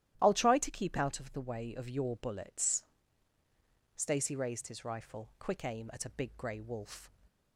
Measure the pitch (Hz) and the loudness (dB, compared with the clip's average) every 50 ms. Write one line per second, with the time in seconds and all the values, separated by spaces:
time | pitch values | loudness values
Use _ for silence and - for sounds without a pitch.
0 | _ _ _ - 185 208 196 - - 233 247 294 - - - - - 170 - - | _ _ _ 6 8 8 8 8 8 8 8 8 4 -2 -2 -2 -2 0 2 2
1 | 143 139 - - 131 135 - 143 127 127 120 113 117 117 110 127 123 123 123 139 | 0 0 0 -4 -10 -8 -8 -6 -4 -4 -4 -4 -4 -6 -6 -6 -8 -4 -2 0
2 | 135 123 120 - - 127 104 95 - - _ - - - - - - _ _ _ | 0 0 -2 -2 -4 -4 -4 -4 -8 -8 _ 0 0 2 2 0 -4 _ _ _
3 | _ _ _ _ _ _ _ _ _ _ _ _ _ _ _ _ _ _ _ - | _ _ _ _ _ _ _ _ _ _ _ _ _ _ _ _ _ _ _ -6
4 | - - 151 143 - - 147 135 131 123 120 113 - - 117 - - 120 113 113 | 0 2 2 2 2 0 0 0 0 0 0 -4 -6 -8 -12 -8 -4 -4 -4 -4
5 | - - - 113 110 - - _ - - 190 - - 127 113 113 113 113 - 123 | -6 -8 -10 -10 -10 -10 -14 _ -2 -2 -2 -2 -2 -4 -4 -4 -8 -10 -8 -8
6 | - - - - 131 113 - - - 117 107 107 107 113 120 110 101 - - - | -8 -8 -2 -4 -4 -4 -4 -6 -4 -4 -4 -4 -6 -6 -6 -6 -6 -8 -12 -14
7 | - - - _ - - _ _ _ _ _ | -14 -18 -20 _ -20 -20 _ _ _ _ _